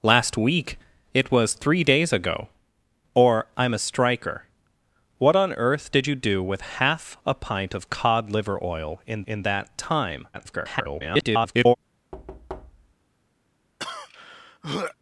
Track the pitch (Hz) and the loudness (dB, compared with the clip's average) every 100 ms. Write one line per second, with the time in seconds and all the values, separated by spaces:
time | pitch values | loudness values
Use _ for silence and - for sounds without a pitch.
0 | 110 120 - - 113 170 - - _ _ | 6 6 4 0 0 0 -4 -14 _ _
1 | _ 131 131 123 110 - 143 175 139 135 | _ 0 4 4 2 0 0 2 4 4
2 | 165 101 87 80 - _ _ _ _ _ | 4 0 -2 -4 -8 _ _ _ _ _
3 | _ 123 123 110 - - 127 110 - - | _ 4 6 4 -2 -2 -2 0 -4 0
4 | 123 123 - - _ _ _ _ _ _ | 0 0 -4 -10 _ _ _ _ _ _
5 | _ _ 135 185 190 - 120 143 - 143 | _ _ 4 4 2 0 0 0 0 0
6 | 143 135 110 98 92 98 - - 131 160 | 0 -2 0 0 -2 -4 -6 0 2 2
7 | - - - 135 - 101 95 98 - - | -8 -6 -4 -4 -4 -4 -4 -8 -8 0
8 | 120 113 107 107 101 98 90 82 76 80 | 2 2 0 -4 -2 -6 -6 -6 -8 -12
9 | - 110 101 104 98 101 - - - 156 | -10 -10 -8 -4 -2 -2 -4 -14 -4 -2
10 | 101 69 - - - - - - - 71 | -2 -8 -12 -18 -10 -10 -4 -6 -6 -8
11 | 73 101 - 113 117 120 120 123 _ _ | -2 -2 0 -2 0 2 2 2 _ _
12 | _ - - - - - - _ _ _ | _ -18 -18 -20 -16 -16 -16 _ _ _
13 | _ _ _ _ _ _ _ _ - 622 | _ _ _ _ _ _ _ _ -14 -14
14 | 539 - - - - _ 160 113 165 - | -18 -20 -20 -20 -20 _ -8 -6 -6 -8